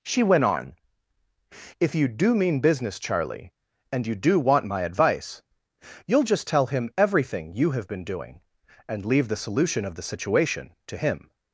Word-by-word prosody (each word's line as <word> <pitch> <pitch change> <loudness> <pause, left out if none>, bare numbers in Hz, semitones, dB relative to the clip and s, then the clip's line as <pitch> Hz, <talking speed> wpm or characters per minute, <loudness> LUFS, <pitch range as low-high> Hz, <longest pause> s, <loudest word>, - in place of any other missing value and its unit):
She 245 - +1
went 185 - +5
on: 65 - 0 1.0
"If 170 - +1
you 150 -4 +2
do 185 - +2
mean 180 - +2
business 130 - +1
Charlie, - - -4 0.4
and 125 -4 -3
you 115 - -2
do 175 - +3
want 140 -2 +4
my 100 -2 -4
advice, 85 0 0 0.6
you'll 270 +10 +4
just 215 -6 0
tell 145 -4 +3
him 125 -2 -3
everything 135 - +1
you 150 - +1
have 120 -8 -5
been 95 -3 -8
doing, - - -9 0.5
and 105 -3 -6
leave 130 +3 +3
the 110 - -2
solution 110 - -1
of 95 - -7
the - - -12
situation - - -1
to - - -9
him." - - -3
130 Hz, 170 wpm, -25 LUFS, 105-170 Hz, 1.0 s, went